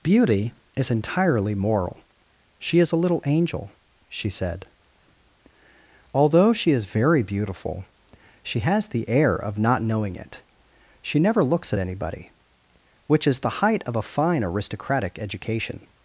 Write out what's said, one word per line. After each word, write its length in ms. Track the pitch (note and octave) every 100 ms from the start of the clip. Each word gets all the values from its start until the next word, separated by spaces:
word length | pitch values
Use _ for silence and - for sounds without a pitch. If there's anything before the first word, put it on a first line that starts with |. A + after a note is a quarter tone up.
"Beauty 500 | D#3 G#3+ A#3+ G2+ A2+ - _
is 140 | - C3
entirely 640 | A#2 - - F#3+ A#2+ G2+
moral; 440 | G2+ G2+ G#2+ F2+ - _ _ _ _ _ _
she 220 | - E3+
is 120 | E3+
a 40 |
little 260 | E3 F3+ E3+
angel," 460 | C#3+ D#3 E3+ D#2 G2+ _ _ _ _
she 200 | - G#2
said. 360 | - F2+ F2+ - _ _ _ _ _ _ _ _ _ _ _ _ _ _
"Although 400 | C3+ D3 E3 G#3
she 180 | A3 F3
is 140 | C3+
very 380 | G2+ A2 C3 E3
beautiful 600 | F#2+ G2+ G2+ F#2 F2 F2+ - _ _ - _ _
she 160 | - A#2+
has 260 | C#3 G#3 G3+
the 200 | A#2+ -
air 260 | B2 C#3+
of 240 | E2+ G#2 G#2
not 240 | A2+ B2
knowing 340 | A2+ A2 G#2 F2+
it. 260 | - - _ _ _ _ _ _
She 180 | - D3
never 240 | F#3+ A3
looks 300 | C3 E3 -
at 60 | G2
anybody, 540 | F#2 F#2+ D#2+ - - _ _ _ _ _ _ _ -
which 180 | D3 -
is 140 | B2+
the 220 | B2 -
height 220 | G#3 A3 -
of 100 | A#2
a 60 |
fine 420 | - - D#3+ E3
aristocratic 760 | F#2+ F#2+ - - - C3+ F2+ -
education. 720 | G#2 G#2 - A2+ - - - _